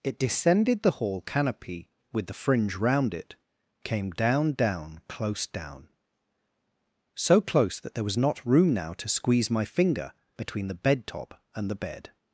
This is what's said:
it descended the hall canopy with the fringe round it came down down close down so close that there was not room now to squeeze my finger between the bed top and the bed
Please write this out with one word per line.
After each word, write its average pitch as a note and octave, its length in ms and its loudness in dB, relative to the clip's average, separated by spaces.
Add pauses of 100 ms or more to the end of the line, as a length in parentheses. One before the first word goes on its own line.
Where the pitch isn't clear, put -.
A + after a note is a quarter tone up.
it C3 140 -4
descended G3+ 640 2
the G3 100 4
hall G2 320 -2
canopy A#2 680 -4 (220)
with G#2 160 -2
the - 60 -10
fringe G#2+ 420 0
round A#2+ 380 2
it - 220 -12 (480)
came G2 280 -2
down C3+ 420 0
down E2 540 -2
close - 380 -4
down D2+ 440 -12 (1300)
so G3+ 260 6
close B2 380 2
that - 160 -12
there A2+ 80 -4
was G2+ 120 -2
not C3 300 0
room D3+ 280 6
now E2+ 200 -2
to - 140 -10
squeeze B2 420 0
my A2 160 0
finger D#3 480 0 (240)
between G2 300 -6
the F#2+ 60 -6
bed C3+ 320 0
top - 360 -12 (120)
and G2+ 160 -4
the G#2 60 -4
bed - 360 -10 (220)